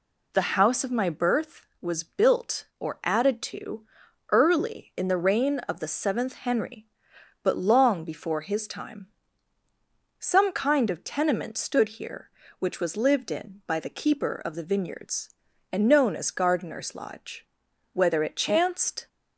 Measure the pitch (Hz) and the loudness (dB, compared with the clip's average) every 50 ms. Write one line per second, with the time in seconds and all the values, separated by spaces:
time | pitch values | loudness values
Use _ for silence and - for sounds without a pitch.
0 | _ _ _ _ _ _ _ 190 180 - - 196 196 233 254 - - 247 254 233 | _ _ _ _ _ _ _ 0 0 0 2 4 4 4 4 0 -4 -2 -2 0
1 | 196 175 156 - 170 170 220 302 311 _ - - _ _ _ _ - 170 170 160 | 0 0 0 2 2 2 2 2 0 _ -14 -20 _ _ _ _ -6 -4 -4 -4
2 | - _ _ - 208 262 233 - - - - - - _ _ _ - 151 - _ | -6 _ _ 4 4 4 4 4 0 -8 -8 -10 -10 _ _ _ -6 -6 -6 _
3 | - - 190 226 254 277 240 220 - - - - - - 214 220 - _ _ - | -2 0 0 4 2 2 0 0 -10 -10 -10 -10 -8 -8 -10 -10 -12 _ _ -20
4 | - _ _ _ _ - - 220 285 339 359 294 143 - - - - _ _ - | -20 _ _ _ _ 2 4 4 6 4 4 2 0 -2 -6 -10 -16 _ _ -4
5 | 185 185 185 175 170 190 202 226 254 285 285 277 - - 180 - 160 151 - - | -2 0 0 2 2 2 2 4 2 0 0 -2 -4 -6 -6 -6 -6 -8 -8 -4
6 | - 202 196 226 254 262 - - - 254 247 233 180 - - 214 - _ _ _ | -2 -2 0 0 -4 -4 -6 -6 -4 -2 -2 -2 -2 -4 -10 -18 -20 _ _ _
7 | _ _ _ - - _ _ _ _ 202 135 - 180 196 226 262 269 240 196 170 | _ _ _ -20 -20 _ _ _ _ 0 0 2 2 4 6 6 6 4 2 0
8 | 160 160 156 - - 165 156 151 - 190 202 220 220 - - 180 120 123 - - | -4 -8 -10 -8 -4 -4 -4 -4 -2 -4 -4 -4 -4 -8 -12 -12 -12 -12 -14 -16
9 | 185 _ _ _ _ _ _ _ _ _ _ _ _ _ _ _ _ _ _ _ | -18 _ _ _ _ _ _ _ _ _ _ _ _ _ _ _ _ _ _ _
10 | _ _ _ _ - - - 381 403 392 - - - 277 302 294 247 202 175 - | _ _ _ _ -6 4 4 4 4 4 -2 -4 -2 0 2 2 2 0 -2 -4
11 | _ - - 277 311 320 269 - - - - - - - - 277 220 208 - - | _ -8 -4 -2 0 0 0 -2 -4 -6 -8 -10 -8 0 2 2 2 2 -2 -12
12 | - - - - - _ _ _ - - - _ 185 180 - - 180 165 - 208 | -10 -10 -10 -12 -14 _ _ _ -20 -20 -8 _ -4 -4 -2 -2 -4 -4 -2 0
13 | 233 277 285 254 214 - 156 120 - 208 190 - _ - 160 160 - - _ - | 2 4 4 2 0 -4 -6 -6 -6 -10 -16 -18 _ -4 -4 -4 -4 -8 _ -2
14 | - 302 294 285 180 147 - - - 170 156 165 156 165 196 202 185 160 - - | 0 0 2 2 0 -4 -4 -4 -6 -6 -6 -6 -2 -2 0 0 0 -4 -8 -12
15 | - - - - - - _ _ _ _ _ _ _ _ - 196 208 233 294 294 | -10 -8 -8 -8 -8 -12 _ _ _ _ _ _ _ _ 0 2 6 6 6 6
16 | 269 208 156 - - - - - 185 180 180 175 185 165 - - - - - - | 6 4 0 -2 -6 -6 -2 0 2 2 2 0 -2 -8 -10 -10 -12 -12 -12 -12
17 | - - - - _ - - - _ _ _ _ _ _ _ _ _ _ _ 185 | -12 -12 -12 -14 _ -16 -16 -16 _ _ _ _ _ _ _ _ _ _ _ 2
18 | 185 175 165 156 156 151 - - - - 208 330 349 370 349 - - - - - | 2 4 4 2 0 -2 -2 -4 -2 0 2 2 2 0 -2 -4 -6 -6 -6 -10
19 | - _ _ _ _ _ _ | -16 _ _ _ _ _ _